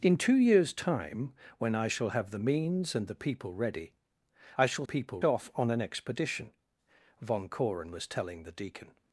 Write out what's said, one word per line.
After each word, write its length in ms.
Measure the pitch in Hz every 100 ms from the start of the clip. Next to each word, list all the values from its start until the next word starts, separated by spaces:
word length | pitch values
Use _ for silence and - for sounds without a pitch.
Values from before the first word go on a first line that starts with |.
"In 160 | 185 180
two 200 | - 262
years' 360 | 240 202 165
time, 600 | - - 135 78 107 135 - - -
when 160 | 113
I 120 | 110 110
shall 220 | - 110
have 220 | 120 98
the 80 | 104
means 560 | 113 147 160 180 175
and 120 | 120 104
the 80 |
people 380 | 104 151 131 98
ready, 400 | 90 117 80 82 _ _ _ _ _ - -
I 100 | 131
shall 200 | -
people 380 | 139 147 - 92
off 260 | 165 117 -
on 160 | - 117
an 100 | 117
expedition," 720 | 104 - - 120 156 - - _ _ _ _ _ _ _
Von 280 | 113 107 95
Koren 420 | - 120 90 82
was 160 | 85 -
telling 360 | - 92 85
the 100 | 82
deacon. 400 | 82 98 - - _ _